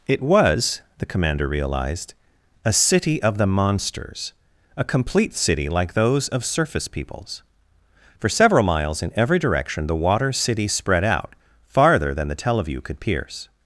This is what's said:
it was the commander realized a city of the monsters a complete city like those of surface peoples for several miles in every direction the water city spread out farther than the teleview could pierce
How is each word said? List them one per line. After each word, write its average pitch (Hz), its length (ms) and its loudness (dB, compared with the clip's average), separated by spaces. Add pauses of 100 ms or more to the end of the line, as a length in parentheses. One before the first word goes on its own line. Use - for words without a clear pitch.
it 135 140 0
was 131 600 2 (160)
the - 80 -4
commander 76 420 0
realized 69 680 -4 (500)
a 110 80 2
city - 480 2
of 104 160 0
the 104 100 2
monsters - 840 -2 (440)
a 135 80 -4
complete 160 500 0
city 73 320 0
like 87 280 -2
those 127 340 2
of 123 160 -4
surface - 420 -4
peoples - 560 -12 (760)
for 110 120 -2
several 208 340 6
miles 78 400 0
in 85 120 -4
every 120 220 2
direction 85 500 -2
the 80 100 0
water 104 340 0
city 110 380 -2
spread 92 340 0
out 104 320 -2 (340)
farther 127 460 2
than 73 140 -2
the 73 80 -4
teleview 80 440 -4
could - 200 -10
pierce - 480 -6 (160)